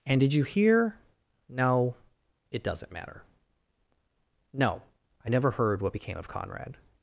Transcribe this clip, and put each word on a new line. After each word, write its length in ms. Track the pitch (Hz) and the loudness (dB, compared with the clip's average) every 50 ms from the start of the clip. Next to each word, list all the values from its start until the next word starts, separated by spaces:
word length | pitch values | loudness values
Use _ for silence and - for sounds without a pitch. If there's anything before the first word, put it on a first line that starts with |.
| _ | _
"And 140 | 131 135 131 | 2 2 4
did 140 | 135 139 143 | 4 4 4
you 100 | 151 135 | 2 0
hear 540 | - - 202 208 220 226 226 233 220 - - _ _ _ _ _ _ _ _ _ - | 2 2 2 4 6 4 4 2 0 -4 -10 _ _ _ _ _ _ _ _ _ -12
no, 460 | 127 127 127 127 127 127 123 123 123 - - _ _ _ _ _ _ _ _ _ | -4 0 2 2 4 2 2 0 -4 -8 -20 _ _ _ _ _ _ _ _ _
it 120 | - 117 - | -8 -6 -4
doesn't 280 | 98 87 - - - | -4 -6 -6 -8 -10
matter." 320 | 87 87 - - - 92 - _ _ _ _ _ _ _ _ _ _ _ _ _ _ _ _ _ _ _ _ _ _ _ _ _ - | -12 -14 -12 -14 -16 -18 -20 _ _ _ _ _ _ _ _ _ _ _ _ _ _ _ _ _ _ _ _ _ _ _ _ _ -2
"No, 300 | 135 135 107 85 90 - _ _ _ _ _ _ _ - | 0 0 0 0 -4 -10 _ _ _ _ _ _ _ -4
I 60 | 113 | 0
never 220 | 120 127 135 135 | 0 2 2 2
heard 300 | - - 120 107 104 95 | 2 2 2 2 2 2
what 140 | 101 98 | 0 -2
became 240 | - 104 - - 87 | -2 -4 -8 -8 -10
of 120 | 82 - - | -10 -12 -10
Conrad. 480 | - 92 90 - - - - 123 135 - _ _ _ _ | -10 -10 -8 -8 -10 -12 -12 -14 -14 -18 _ _ _ _